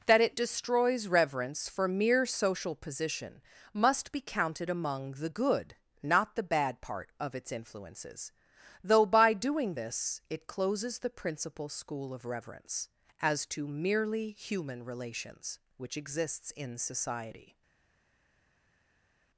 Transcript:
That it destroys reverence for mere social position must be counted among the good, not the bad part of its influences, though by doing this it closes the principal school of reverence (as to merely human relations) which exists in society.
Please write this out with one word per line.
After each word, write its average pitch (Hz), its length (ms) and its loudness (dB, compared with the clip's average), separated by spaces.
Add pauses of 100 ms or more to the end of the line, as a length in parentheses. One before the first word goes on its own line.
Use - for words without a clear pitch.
That 220 160 8
it 220 140 4
destroys 240 720 0
reverence 143 600 2
for 190 180 0
mere 220 380 4
social 190 500 -2
position 147 680 -8 (300)
must 240 400 2
be 285 100 -4
counted 170 480 -2
among 139 420 -2
the 139 180 -6
good, 175 480 0 (280)
not 175 320 4
the 226 80 -2
bad 147 380 0
part 98 380 -8
of 143 160 -4
its - 160 -8
influences, 101 800 -10 (520)
though 214 220 8
by 220 280 8
doing 233 420 0
this 117 560 -6
it - 200 -8
closes 202 520 -2
the 240 100 -2
principal 151 600 -6
school 139 420 -8
of 120 140 -10
reverence - 640 -8 (300)
(as 151 260 0
to 147 200 -6
merely 214 680 -2
human 143 520 -6
relations) 120 760 -10 (180)
which 127 180 -8
exists 147 540 -6
in 127 260 -8
society. 120 800 -8 (1800)